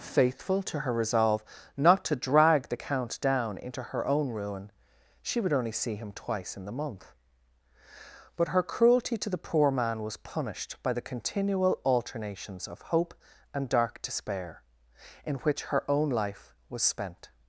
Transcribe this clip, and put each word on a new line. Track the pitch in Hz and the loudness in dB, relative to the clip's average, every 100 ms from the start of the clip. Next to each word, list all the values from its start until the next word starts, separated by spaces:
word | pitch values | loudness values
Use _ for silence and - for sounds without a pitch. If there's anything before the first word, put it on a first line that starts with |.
Faithful | - - 127 - - 190 | 0 4 4 2 -2 -2
to | 190 156 | -2 -4
her | 135 | -2
resolve | 117 113 117 110 107 - - - - | -2 2 4 4 2 -2 -20 -14 4
not | 156 190 - | 6 6 2
to | 135 | -2
drag | - 147 156 151 - | 4 6 6 4 0
the | 120 | -8
count | - 135 120 - | -2 -2 -2 -2
down | 135 135 113 98 | 0 2 0 -4
into | - - | -8 -10
her | 117 127 - | -6 -4 0
own | 143 139 | 0 0
ruin, | 110 101 98 101 _ _ _ _ _ | -2 -4 -6 -8 _ _ _ _ _
she | - 240 | -4 -2
would | 190 | 2
only | 143 117 | 0 0
see | - 123 107 | -4 -4 -4
him | 107 | -6
twice | - - 104 92 98 | -8 -6 -6 -6 -10
in | |
the | 95 | -8
month. | 123 151 101 - _ _ _ _ _ _ _ - - - - - - | -6 -6 -8 -16 _ _ _ _ _ _ _ -20 -20 -20 -20 -18 -2
But | 170 | 2
her | 180 | 2
cruelty | 180 - 233 247 - 220 | 0 4 6 6 2 -4
to | - | -2
the | 175 | -4
poor | - 160 147 | 0 2 4
man | 135 117 113 | 2 0 -2
was | 110 - | -4 -8
punished | - 160 127 90 - - | -6 -4 -4 -6 -12 -4
by | 135 | -2
the | 120 | -2
continual | - 123 - 202 196 190 185 - | -4 -8 -4 -2 -2 2 2 2
alternations | 135 127 - 117 107 98 - 92 - | 2 2 0 -6 -6 -8 -10 -10 -10
of | 90 | -12
hope | - 165 175 - - - _ | 0 0 0 -10 -20 -20 _
and | 143 135 | -6 0
dark | 127 117 - | 2 2 -4
despair | - - - 98 87 - _ _ _ _ - - - | -10 -8 -6 -6 -6 -12 _ _ _ _ -20 -12 -6
in | 139 | -2
which | 156 139 | 0 -2
her | - 143 - | -2 -2 0
own | 143 151 | 0 2
life | 120 104 98 - _ _ | 0 -2 -6 -20 _ _
was | 120 | -2
spent. | - - 98 87 - _ | -2 -2 -8 -10 -20 _